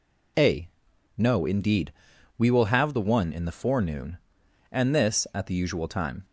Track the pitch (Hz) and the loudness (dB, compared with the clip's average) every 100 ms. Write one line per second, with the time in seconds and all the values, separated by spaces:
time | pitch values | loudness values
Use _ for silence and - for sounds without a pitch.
0 | _ _ _ - 139 71 85 _ _ _ | _ _ _ 2 2 2 -8 _ _ _
1 | _ - 117 113 76 101 98 104 71 - | _ 0 2 2 0 0 2 0 0 -10
2 | - _ _ - 117 123 107 123 151 127 | -20 _ _ 0 4 4 4 2 2 0
3 | 98 117 82 80 85 - 117 135 87 71 | 0 0 0 -2 -6 -4 -2 0 -2 -4
4 | 69 90 _ _ _ _ _ 127 127 151 | -8 -12 _ _ _ _ _ -2 0 2
5 | 107 - - 101 - 90 90 87 80 95 | 2 0 -4 -6 -2 -2 -2 -2 -4 -4
6 | 78 62 - | -4 -6 -14